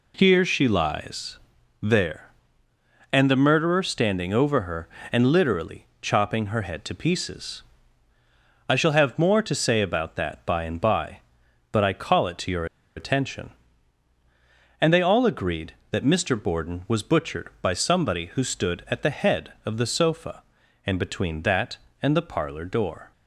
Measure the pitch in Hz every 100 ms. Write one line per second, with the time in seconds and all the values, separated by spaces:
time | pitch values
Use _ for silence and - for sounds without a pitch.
0 | _ - 190 180 180 - 131 92 78 78
1 | - - - - _ _ _ _ 107 110
2 | 85 - - _ _ _ _ _ _ _
3 | _ 135 135 131 139 156 165 180 180 -
4 | 110 92 90 110 147 143 90 82 82 -
5 | - 120 123 170 151 90 87 - _ _
6 | - 113 101 113 101 113 95 78 - -
7 | 156 175 - - - - - _ _ _
8 | _ _ _ _ _ _ - - 170 151
9 | 139 - 170 214 214 139 - 113 95 82
10 | 80 - 78 - - 85 82 82 110 92
11 | 73 - _ _ _ _ _ 110 98 92
12 | - 180 98 85 - 87 82 _ _ -
13 | - 139 135 - - _ _ _ _ _
14 | _ _ _ _ _ _ _ _ 156 175
15 | 175 226 247 131 92 82 82 - _ 107
16 | 120 175 - 117 104 82 82 87 90 113
17 | - 160 - 95 - _ 98 90 - 180
18 | 131 87 85 - 127 - 92 87 - 123
19 | 156 - 202 98 - - - 110 117 -
20 | 165 160 - - _ _ _ _ - 92
21 | 98 - 92 80 104 95 120 - - _
22 | 135 156 170 - 73 73 90 117 92 73
23 | - _